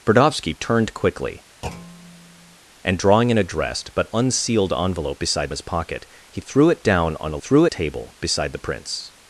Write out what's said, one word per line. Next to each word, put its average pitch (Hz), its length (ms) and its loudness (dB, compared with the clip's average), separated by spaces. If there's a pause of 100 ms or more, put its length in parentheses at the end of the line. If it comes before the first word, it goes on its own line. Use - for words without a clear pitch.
Burdovsky 117 540 2
turned 113 340 0
quickly, 65 500 -4 (1400)
and 95 140 0
drawing 113 340 4
an 113 60 4
addressed 73 560 -4
but - 200 -2
unsealed 113 580 0
envelope 82 480 -2
beside 76 320 -2
his 73 120 -8
pocket, 82 440 -6 (240)
he - 100 -10
threw 151 300 4
it - 140 -2
down 85 360 2
on 78 120 -6
a 73 60 -6
threw 143 300 4
table 69 560 -4
beside 73 320 -4
the 73 60 -10
prince. - 540 -10 (160)